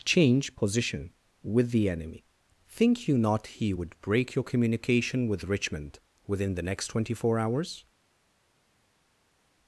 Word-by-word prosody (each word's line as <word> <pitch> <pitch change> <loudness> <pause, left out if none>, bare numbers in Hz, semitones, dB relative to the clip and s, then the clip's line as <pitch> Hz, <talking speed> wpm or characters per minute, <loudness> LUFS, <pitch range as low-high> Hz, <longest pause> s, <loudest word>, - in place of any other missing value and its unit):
Change 135 -5 +5
position 115 +3 -1 0.3
with 120 +3 +2
the 110 -4 +3
enemy, 80 -2 -8 0.4
think 240 - +2
you 140 -4 +4
not 110 -1 +1
he 105 -4 -3
would 90 -3 -8
break 120 +7 0
your 135 - +1
communication 120 +1 +1
with 100 -5 -3
Richmond 95 -7 -4 0.3
within 100 -1 -2
the 90 - -5
next 95 +2 -4
twenty 115 +1 -2
four 115 0 +1
hours? 125 +11 -3
115 Hz, 130 wpm, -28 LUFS, 100-125 Hz, 0.4 s, Change